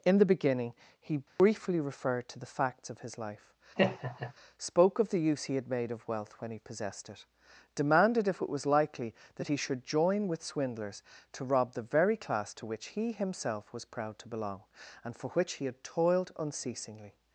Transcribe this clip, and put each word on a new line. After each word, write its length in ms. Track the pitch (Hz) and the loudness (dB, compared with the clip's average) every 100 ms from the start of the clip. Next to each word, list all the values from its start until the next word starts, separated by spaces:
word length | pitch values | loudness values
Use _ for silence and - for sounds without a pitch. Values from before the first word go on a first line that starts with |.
In 140 | 180 196 | 6 6
the 80 | |
beginning 480 | 190 190 143 127 117 - - _ | 6 6 4 2 -2 -8 -20 _
he 180 | - 151 | -4 -4
briefly 640 | - - 196 214 - 170 | -4 4 4 4 -2 -2
referred 480 | 143 - 135 123 - | -2 -2 -2 -2 -4
to 100 | 123 | -14
the 120 | 123 | -12
facts 380 | - 131 - - | -2 -2 -2 -14
of 120 | 117 | -12
his 180 | 120 - | -12 -8
life, 340 | 107 104 _ _ _ - 123 - 127 - 123 - - _ | -10 -10 _ _ _ 2 2 2 -10 -8 -14 -14 -20 _
spoke 400 | - - 185 - | 0 6 6 4
of 120 | 208 | 0
the 100 | 190 | 2
use 260 | 156 147 - | 2 0 -2
he 100 | 135 | -4
had 120 | 123 | -2
made 240 | 123 117 | -4 -4
of 160 | 117 - | -6 -4
wealth 320 | 110 104 - | -6 -6 -10
when 120 | 113 | -10
he 80 | 110 | -10
possessed 500 | - 110 101 - - | -12 -8 -8 -8 -16
it, 160 | 101 - _ _ - _ - | -18 -20 _ _ -20 _ -2
demanded 540 | 147 160 208 233 196 | 4 6 6 4 0
if 120 | 170 | -2
it 60 | - | -4
was 180 | 139 143 | -2 4
likely 480 | 147 151 - 117 - - - | 4 2 -4 -8 -10 -20 -10
that 140 | - | -2
he 100 | 143 | -2
should 280 | - 131 | -2 -4
join 420 | - 151 175 202 202 | 0 2 2 2 -2
with 160 | 165 | -4
swindlers 600 | - 151 131 120 104 101 _ - _ | -6 -4 -2 -4 -8 -10 _ -20 _
to 120 | - | -10
rob 280 | 131 135 123 | 2 2 2
the 160 | 123 110 | -2 0
very 280 | 147 190 220 | 2 4 0
class 360 | - 113 104 | -2 -2 -2
to 140 | - 110 | -10 -8
which 220 | 110 - | -8 -6
he 240 | - 226 | -4 -4
himself 600 | 208 190 180 131 107 - | -2 -4 -2 -4 -4 -8
was 140 | 120 - | -14 -10
proud 320 | - 110 107 | -8 -8 -10
to 100 | 110 | -10
belong, 360 | 113 104 95 _ - - - | -6 -6 -6 _ -20 -20 -12
and 140 | 120 - | -12 -10
for 140 | 123 | -4
which 220 | 170 180 | -2 -2
he 120 | - | -4
had 180 | 135 120 | -8 -8
toiled 480 | - - 170 180 180 - | -8 0 2 2 -2 -6
unceasingly. 800 | 151 - 127 113 - 107 104 _ _ | -6 -6 -8 -8 -12 -14 -18 _ _